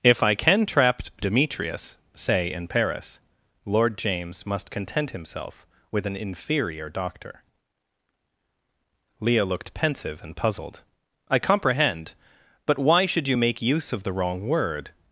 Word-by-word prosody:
If 120 -1 +7
I 105 - +6
can 200 - +5
trap 125 -9 +4 0.2
Demetrius 125 +7 -1 0.2
say 90 -1 +1
in 85 -1 -7
Paris - - -1 0.5
Lord 110 +2 +2
James 90 -2 -3
must 100 -1 -4
content 130 +9 -3
himself 80 -3 -10 0.2
with 105 -1 -1
an 100 -1 -3
inferior 95 - -3
doctor." 90 +3 -8 1.8
Leah 115 -1 +3
looked 95 -2 -5
pensive 145 - -2
and 80 +2 -13
puzzled. 105 +4 -3 0.4
"I - - +4
comprehend; 130 - +2 0.5
but 150 -2 +3
why 165 +7 +6
should 170 -6 0
you 130 - +3
make 120 -1 +2
use 145 +6 0
of 105 -6 -4
the 95 - -2
wrong 90 +1 -3
word?" 130 - -1
105 Hz, 135 wpm, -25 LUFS, 90-135 Hz, 1.8 s, If